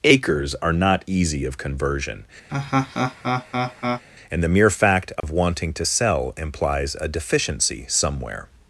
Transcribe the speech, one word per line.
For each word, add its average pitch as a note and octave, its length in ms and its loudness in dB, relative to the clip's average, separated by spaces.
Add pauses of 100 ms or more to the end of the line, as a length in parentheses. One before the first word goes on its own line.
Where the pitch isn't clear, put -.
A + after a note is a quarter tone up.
Acres D2+ 600 4
are E2 100 2
not F#2 320 4
easy E2 400 0
of C2 140 -6
conversion, C#2 640 -4 (2000)
and E2+ 100 0
the E2 60 2
mere G2+ 220 6
fact F#2+ 460 2
of D#2 140 0
wanting E2+ 440 0
to D#2+ 120 -4
sell D#2 540 0
implies C#2+ 640 -4
a E2 60 -4
deficiency D#2 760 -2
somewhere. C2 640 -4 (220)